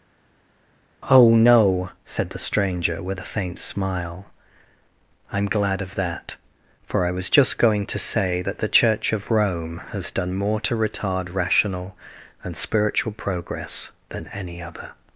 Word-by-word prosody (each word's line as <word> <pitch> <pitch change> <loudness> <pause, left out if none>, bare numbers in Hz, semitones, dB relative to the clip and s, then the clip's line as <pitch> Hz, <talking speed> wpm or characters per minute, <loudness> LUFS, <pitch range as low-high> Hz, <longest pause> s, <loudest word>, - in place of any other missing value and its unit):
oh 120 -4 +8
no," 105 -6 +5 0.2
said - - -1
the - - -9
stranger 90 -4 -1
with 95 +1 -5
a - - -9
faint 90 -4 -5
smile. 90 -2 -1 1.0
"I'm 100 +1 0
glad 100 -1 -1
of 95 0 -7
that, 85 -3 -4 0.5
for 90 - -1
I 90 - -1
was 90 +1 -4
just 140 -4 +5
going 105 -3 +2
to - - -2
say 90 -4 +3
that - - -5
the - - -2
Church 110 -2 +3
of 105 +1 -4
Rome 85 -6 -1
has - - -4
done 90 -1 -3
more 105 +2 -1
to 115 - 0
retard 95 -5 -2
rational 95 0 0 0.5
and 85 -2 -7
spiritual 105 +2 +1
progress 95 -5 -3 0.2
than - - -8
any 85 -3 -8
other. 85 -1 -11
95 Hz, 145 wpm, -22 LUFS, 90-105 Hz, 1.0 s, oh